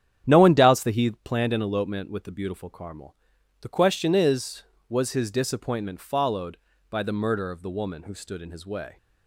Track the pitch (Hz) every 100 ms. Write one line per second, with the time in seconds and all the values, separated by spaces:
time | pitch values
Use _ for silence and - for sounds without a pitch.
0 | _ _ 127 156 185 135 127 131 120 110
1 | 120 104 - 120 120 113 104 101 98 101
2 | 95 101 - 90 98 90 87 - 87 76
3 | 69 _ _ _ _ _ - - 185 -
4 | 160 190 160 135 - - _ _ _ 120
5 | 127 135 110 117 - 120 - 117 101 92
6 | - 139 139 101 87 85 _ _ _ 107
7 | 104 104 110 107 92 87 92 92 101 80
8 | 87 95 - 92 82 82 92 101 76 -
9 | _ _